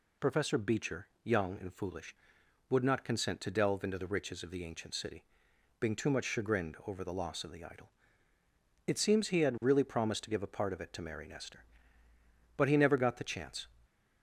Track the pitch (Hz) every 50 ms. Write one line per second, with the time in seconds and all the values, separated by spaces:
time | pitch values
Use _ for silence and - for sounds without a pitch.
0 | _ _ _ _ - 139 - 151 143 - - 123 101 98 113 104 - - 85 85
1 | - _ _ _ _ 110 117 107 98 87 95 - 92 92 - - 104 92 82 -
2 | - - - _ _ _ _ _ _ _ _ _ _ _ 131 131 123 135 135 -
3 | - - 120 104 - 110 90 - - 104 92 107 104 101 101 95 - 98 92 90
4 | 92 87 101 95 - - 92 87 - 85 90 90 87 82 82 - - 85 - -
5 | - - - - _ _ _ _ _ _ _ _ _ _ _ _ - 110 107 -
6 | - 151 139 123 - - - 120 104 101 107 95 85 80 78 - - 107 98 92
7 | 92 87 87 95 87 80 78 - - 80 80 85 85 - - - - _ _ _
8 | _ _ _ _ _ _ _ _ _ _ _ _ _ _ _ _ _ - 151 -
9 | - 208 208 220 202 - 185 170 156 135 120 113 117 127 139 139 131 - - 120
10 | 110 110 104 - - - 107 98 98 - - - 107 98 92 85 85 - - -
11 | 87 80 78 76 76 78 78 76 - - - - - _ - - - _ _ _
12 | _ - _ _ _ _ _ _ _ _ _ - 143 135 147 147 147 135 143 127
13 | 127 123 - - - - - - 78 65 - - - - - - _ _ _ _
14 | _ _ _ _